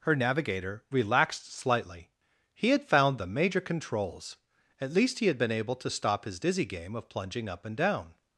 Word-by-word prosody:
Her 160 -1 +3
navigator 120 - -1
relaxed 125 -6 +2
slightly. 85 -1 -2 0.4
He 220 - +1
had 285 0 +4
found 140 - +5
the 95 - -6
major 180 - +1
controls; 130 - -5 0.4
at 135 +2 -5
least 245 +6 +3
he 225 - +2
had 160 -9 +3
been 120 -2 +2
able 110 +3 -1
to 125 - -6
stop 105 +2 0
his 95 -6 -8
dizzy 180 - +1
game 95 +3 -10
of 115 -1 -9
plunging 110 +1 -6
up 105 - -9
and 110 0 -9
down. 150 - 0
125 Hz, 185 wpm, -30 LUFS, 100-165 Hz, 0.4 s, found